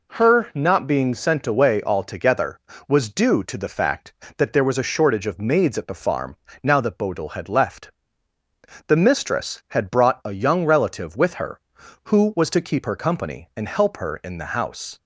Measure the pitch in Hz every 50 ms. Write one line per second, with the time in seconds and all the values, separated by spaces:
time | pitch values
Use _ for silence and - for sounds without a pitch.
0 | _ _ - - 226 226 240 240 208 - _ 147 143 170 190 185 - 135 147 139
1 | 131 127 120 - - 165 160 143 - 127 107 117 143 131 110 104 - - 107 98
2 | 95 - 110 92 - 127 127 - 82 69 - _ _ _ - - - - 139 147
3 | 120 107 - - 220 254 202 117 92 - - 104 95 90 - - 92 76 71 -
4 | _ - _ _ - - - - 143 110 - 143 135 135 123 131 117 - - -
5 | 160 147 117 104 98 104 87 85 104 113 143 185 185 139 107 110 - - 95 -
6 | - 98 80 64 65 65 73 _ _ - - - - 135 147 143 113 110 95 _
7 | 107 95 90 82 80 76 - 95 85 - 101 131 127 - - - - - _ _
8 | _ _ _ _ _ _ _ _ _ _ _ _ _ _ - - _ - 156 160
9 | 180 240 277 - - - 90 - - - - - _ _ - 127 107 92 - 123
10 | 123 123 - - _ 107 101 98 107 135 165 185 170 151 156 147 117 98 - -
11 | 90 80 90 110 165 180 - - - - - _ _ _ _ _ - - - _
12 | _ - 214 208 208 214 214 175 160 - - 175 160 - 160 131 - - 101 -
13 | - 156 175 - - 78 67 65 - _ _ - 107 101 - - 208 202 202 -
14 | 92 80 76 - - 92 90 82 78 - - 120 107 64 - - - - - _
15 | _